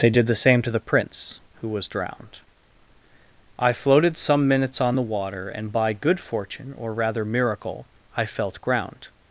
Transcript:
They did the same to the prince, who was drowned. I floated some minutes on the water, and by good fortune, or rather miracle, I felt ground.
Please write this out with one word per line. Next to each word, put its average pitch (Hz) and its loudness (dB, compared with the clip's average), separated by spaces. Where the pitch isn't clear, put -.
They 120 6
did 117 4
the 117 0
same 123 6
to - -4
the 113 -2
prince, - -2
who 113 -6
was 104 -4
drowned. - -8
I 123 4
floated 151 4
some 147 2
minutes 135 0
on 123 2
the 131 0
water, 98 -6
and 107 -8
by 110 2
good 151 0
fortune, 117 -8
or 113 -6
rather 110 -2
miracle, 110 -2
I 113 -2
felt - -6
ground. - -4